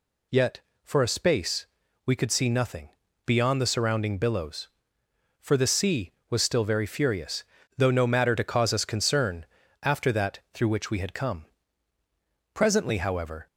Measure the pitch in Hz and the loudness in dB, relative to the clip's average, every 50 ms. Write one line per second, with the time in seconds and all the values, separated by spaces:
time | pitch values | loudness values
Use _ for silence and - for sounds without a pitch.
0 | _ _ _ _ _ _ - 127 127 113 - - _ _ _ _ _ - - 147 | _ _ _ _ _ _ 2 2 2 2 -2 -10 _ _ _ _ _ -2 0 2
1 | 127 113 - - - 185 156 104 87 - - - - _ _ _ _ _ _ _ | 2 2 -2 0 2 2 2 2 -2 -4 -6 -6 -8 _ _ _ _ _ _ _
2 | _ - 131 - 139 117 - - 131 120 120 123 123 - - 82 73 - _ _ | _ -2 0 0 0 -2 0 0 0 0 0 0 -2 -2 -6 -14 -14 -16 _ _
3 | _ _ _ _ _ - 117 117 120 127 139 135 127 - - 123 117 113 110 110 | _ _ _ _ _ 2 2 4 4 2 2 2 0 0 0 0 0 0 0 0
4 | 107 107 101 92 117 120 113 95 80 73 - - - _ _ _ _ _ _ _ | 0 -2 -2 0 0 0 0 -2 -6 -6 -12 -16 -16 _ _ _ _ _ _ _
5 | _ _ _ _ _ _ _ _ _ - 147 131 131 120 - - - 202 175 123 | _ _ _ _ _ _ _ _ _ 0 2 2 4 2 2 0 2 0 0 0
6 | 92 - _ _ _ _ 123 113 - - - 120 110 101 110 107 107 - - - | -4 -6 _ _ _ _ -2 -2 0 0 0 0 2 2 0 0 -2 -4 -2 -2
7 | 147 135 107 90 76 - - - - _ _ _ _ _ _ - 131 131 127 127 | 0 0 0 -2 -6 -8 -10 -10 -10 _ _ _ _ _ _ 2 2 4 4 2
8 | 123 120 120 127 123 120 117 107 113 - - 123 117 110 113 104 - - - 104 | 2 2 2 2 4 2 2 0 -2 0 2 2 2 2 0 -2 -2 -4 -4 -2
9 | - - - 143 131 101 87 85 82 _ _ _ _ _ _ _ - 139 143 - | 0 0 0 0 0 0 -4 -8 -14 _ _ _ _ _ _ _ -4 -4 -2 0
10 | - 135 107 107 101 98 - - _ _ _ - 123 107 107 104 - - 113 92 | 0 0 0 2 0 -2 -4 -10 _ _ _ -2 0 0 0 -2 -4 -4 -4 -4
11 | 95 90 _ - 135 127 98 82 80 _ _ _ _ _ _ _ _ _ _ _ | -4 -6 _ -6 -6 -4 -6 -8 -10 _ _ _ _ _ _ _ _ _ _ _
12 | _ _ _ _ _ _ _ _ _ _ _ - 214 220 196 220 - - 113 92 | _ _ _ _ _ _ _ _ _ _ _ 0 2 2 2 2 0 0 -2 0
13 | 90 98 92 87 82 80 80 80 - _ _ | 0 -2 -2 -2 -4 -6 -10 -14 -14 _ _